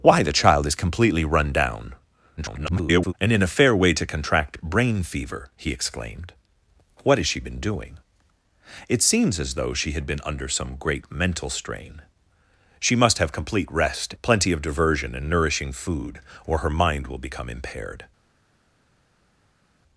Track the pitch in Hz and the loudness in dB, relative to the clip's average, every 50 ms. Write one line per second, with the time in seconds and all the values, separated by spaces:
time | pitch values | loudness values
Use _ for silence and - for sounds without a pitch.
0 | - 160 - 170 101 73 71 - - 98 78 71 71 73 69 - - 87 - - | 10 8 8 8 2 2 2 6 6 6 6 6 2 -2 -2 0 -2 -2 2 4
1 | 117 110 80 85 78 76 78 78 73 73 69 78 69 60 55 55 55 53 - - | 2 4 4 2 0 2 2 0 0 2 0 0 0 0 -4 -8 -12 -14 -16 -18
2 | _ _ _ _ _ _ _ - 76 - 53 65 76 80 87 95 85 76 85 90 | _ _ _ _ _ _ _ -10 -10 -8 -8 -8 -4 -2 -2 -2 2 2 2 2
3 | 85 95 87 _ 98 110 117 104 95 87 - - 143 131 113 92 92 90 85 - | 2 0 -2 _ 2 2 4 4 2 2 4 6 6 6 6 6 4 4 4 2
4 | - - - 78 76 - 85 80 76 - - - - 78 87 110 123 123 110 101 | -2 -4 -4 -6 -2 0 0 0 0 -2 -10 -12 -8 -2 0 0 2 2 0 -2
5 | 87 - - 71 64 - - 62 67 - _ _ - 80 65 62 - - - 62 | -4 -4 -6 -6 -6 -6 -10 -12 -12 -16 _ _ -6 -6 -4 -4 -6 -8 -6 -8
6 | 57 55 52 - 85 - - _ _ _ _ _ _ _ _ _ _ _ _ - | -10 -10 -12 -12 -16 -16 -18 _ _ _ _ _ _ _ _ _ _ _ _ -2
7 | - 123 143 117 85 - - 69 62 62 62 64 - 104 107 62 55 - - - | 4 4 4 4 4 -2 -2 -4 -6 -8 -8 -4 -4 -2 -4 -4 -8 -12 -16 -20
8 | _ _ _ _ _ _ _ _ _ _ _ _ _ - - - - - 120 120 | _ _ _ _ _ _ _ _ _ _ _ _ _ -20 -20 -20 -2 -2 0 2
9 | - - - 226 240 165 98 80 69 65 64 67 64 62 64 - - 78 71 82 | 2 2 4 4 2 2 0 -2 -4 -4 -4 -4 -4 -2 -4 -4 -4 -4 -4 -6
10 | 71 69 73 71 - - 76 67 67 65 - - 65 62 65 65 - 80 71 67 | -4 -4 -6 -6 -6 -8 -8 -6 -6 -6 -6 -6 -6 -8 -10 -4 -4 -2 -4 -4
11 | - _ - 73 90 90 85 - - - - - - - 57 50 - - - 76 | -6 _ -4 -2 -2 -2 -2 -2 -6 -6 -8 -8 -8 -8 -10 -10 -12 -16 -20 -20
12 | - _ _ _ _ _ _ _ _ _ _ _ _ _ _ _ - - 123 120 | -20 _ _ _ _ _ _ _ _ _ _ _ _ _ _ _ 0 2 6 6
13 | 123 113 - - 87 78 - - 78 - 117 101 80 - 69 80 78 69 - - | 6 6 6 2 0 0 -2 -8 -6 -2 -2 -2 -2 0 0 0 0 0 -2 -6
14 | - - - - - - 117 101 - 92 85 76 71 78 69 80 82 80 76 69 | -8 -10 -10 -6 2 2 4 4 4 0 0 0 -2 -4 0 0 2 2 2 0
15 | 64 58 58 65 69 76 85 85 80 76 - - 71 69 65 - - 98 85 73 | -2 -6 -8 -6 -4 0 0 2 2 0 -2 -4 -6 -8 -10 -8 -6 -4 -4 -4
16 | 58 71 71 - - - - - - - 80 78 - 78 73 80 87 82 76 71 | -6 -8 -12 -14 -20 -20 -20 -16 -4 -4 -2 -2 0 -2 0 2 2 2 2 -2
17 | 65 64 67 64 62 64 - - 64 58 58 60 60 - - 62 53 50 50 - | -6 -8 -10 -10 -10 -10 -10 -10 -10 -10 -10 -10 -12 -12 -10 -10 -10 -10 -12 -14
18 | - _ _ _ _ _ _ _ _ _ _ _ _ _ _ _ _ _ _ _ | -18 _ _ _ _ _ _ _ _ _ _ _ _ _ _ _ _ _ _ _
19 | _ _ _ _ _ _ _ _ _ _ _ _ _ _ _ _ _ _ _ | _ _ _ _ _ _ _ _ _ _ _ _ _ _ _ _ _ _ _